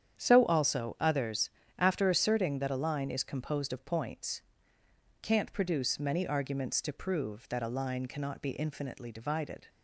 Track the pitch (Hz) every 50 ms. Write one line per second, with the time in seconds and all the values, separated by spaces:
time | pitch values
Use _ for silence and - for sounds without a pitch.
0 | _ _ _ - - - 247 254 247 - 170 156 147 - - 139 82 - - -
1 | - 160 147 143 120 113 107 - - - _ _ _ - _ - 180 190 185 -
2 | 196 190 180 - - 214 220 208 202 147 143 135 139 139 139 131 143 160 156 143
3 | 139 139 139 139 - - - 131 - - 151 147 143 - 170 - _ - 175 165
4 | 131 101 73 _ - - - - _ _ _ _ _ _ _ _ _ _ _ _
5 | _ _ _ _ - - 220 214 - - - - 190 170 170 139 131 - - -
6 | 147 139 143 147 156 127 147 143 135 135 139 139 135 - - - - 151 139 -
7 | - 185 185 165 127 110 104 113 - - 127 123 117 117 120 131 135 131 127 127
8 | 131 127 - 143 143 143 - - - 139 - - 156 156 - - 143 131 - -
9 | 120 120 113 117 113 147 151 160 156 - 82 - - - _ _